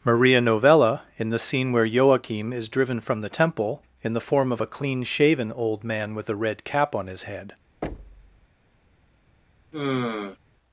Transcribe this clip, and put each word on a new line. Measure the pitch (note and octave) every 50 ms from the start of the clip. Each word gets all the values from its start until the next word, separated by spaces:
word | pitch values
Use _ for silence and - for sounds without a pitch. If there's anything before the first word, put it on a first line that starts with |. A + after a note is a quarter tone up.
| _
Maria | B2 A#2 A#2 B2+ B2+ C3 B2
Novella, | A#2+ A#2 A2+ G#2+ A#2 C#3 D#3+ D#3 B2+ A2 B2+ - - _ _
in | - A#2 A2+
the | A2+
scene | A2+ - - - C3 C3 C3
where | B2 A#2 A2+
Joachim | A2+ A2 B2 C3 C#3 C3 B2+ - - A2+ G#2+ G#2 A#2
is | B2+ A#2+ A2+ G#2+
driven | - C3 C3+ B2 B2+ A2+
from | - - B2+ G#2+
the | G#2+ G2+
Temple, | - - D#3+ E3 - - G#2+ G#2+ C#3 - _ _ _ _ -
in | A2+ A2+
the | A#2
form | - - D3 C#3 C3+ C3
of | A#2+ A2+
a | A2
clean | - - - C#3+ C#3 C3 B2+ B2
shaven | - - - D3 D3+ D#3+ C3 A2+ G#2+
old | A#2+ B2+ A#2 A2 A2 G#2 A2+
man | A2+ A2 G#2+ G#2+ G#2 G#2+
with | G#2+ G#2
a | - G#2+
red | G2+ A2+ A2 G#2 - _
cap | - - C#3+ D3 - -
on | G#2+ G2
his | F#2+ F#2 F#2+ -
head. | - G2+ F#2+ F#2+ G2+ - _ _ _ _ _ - - - - - - - - - - _ _ _ _ _ _ _ _ _ _ _ _ _ _ _ _ _ _ _ _ _ _ _ _ _ _ _ _ - D3+ C#3+ C#3 C3 B2+ B2 A#2 A2 G#2+ G2+ G2 F#2 _ _ _ _ _ _ _